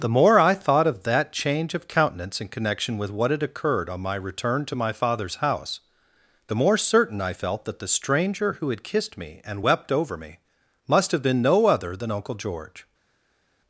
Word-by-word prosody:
The 120 - -1
more 205 - +7
I 185 +3 +6
thought 160 -4 +3
of 160 - -2
that 135 +6 +1
change 155 +3 -2
of 170 0 -7
countenance 100 - 0
in 110 - -8
connection 110 +1 -3
with 105 -1 -5
what 115 +4 0
had 150 0 -1
occurred 105 - -2
on 90 0 -8
my 95 +1 -4
return 110 +8 -3
to 145 0 -7
my 115 -4 -2
father's 110 -6 -2
house, - - -3 0.7
the 110 - -4
more 195 - +4
certain 220 - +3
I 90 -1 -3
felt - - -6
that - - -8
the - - -9
stranger 190 +8 +1
who 150 -5 -5
had 110 -3 -5
kissed 215 - -3
me 85 -1 -14
and 100 -2 -9
wept - - +2
over - - -1
me 80 +1 -17 0.5
must 195 -1 +4
have 165 -5 0
been 130 -2 +2
no 195 - +5
other 90 - +2
than 115 +3 -7
Uncle 105 +5 -5
George. 85 -6 -10
120 Hz, 200 wpm, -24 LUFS, 100-160 Hz, 0.7 s, more